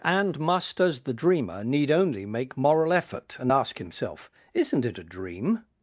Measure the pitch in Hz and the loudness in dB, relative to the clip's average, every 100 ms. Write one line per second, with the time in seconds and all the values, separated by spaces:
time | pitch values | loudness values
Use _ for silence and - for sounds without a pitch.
0 | 165 190 202 139 156 180 - - 180 135 | 2 2 0 -2 0 0 -2 0 0 2
1 | 135 117 165 180 98 90 113 143 143 156 | -6 0 2 2 0 -4 -2 0 4 4
2 | 190 104 101 117 131 - 139 156 160 180 | 2 0 -4 -4 -6 0 2 4 4 0
3 | - - - - 127 135 117 - 90 - | 0 -12 -10 -4 2 2 2 -6 -12 -6
4 | 107 76 - _ _ - 320 143 117 98 | -8 -8 -18 _ _ -2 0 0 0 -4
5 | 85 90 95 87 139 226 _ _ | -12 -10 -10 -4 -2 -2 _ _